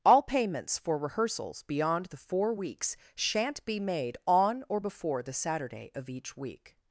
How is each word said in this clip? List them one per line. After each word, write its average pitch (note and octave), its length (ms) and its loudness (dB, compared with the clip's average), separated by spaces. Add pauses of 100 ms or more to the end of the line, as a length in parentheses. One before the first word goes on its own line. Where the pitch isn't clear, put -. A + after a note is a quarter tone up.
All B3+ 200 10
payments G#3 560 -2
for D#3 180 0
rehearsals C#3+ 640 -4
beyond D#3+ 460 0
the D3 100 -16
four G3+ 380 -2
weeks F#3+ 420 -6 (200)
shan't B3 500 -2
be G#3 160 -2
made E3 340 -2 (100)
on G3 440 4
or G#3 100 0
before E3 460 -2
the C3+ 100 -8
Saturday B2 640 -6
of C3 120 -8
each B2+ 300 -10
week. - 400 -12 (140)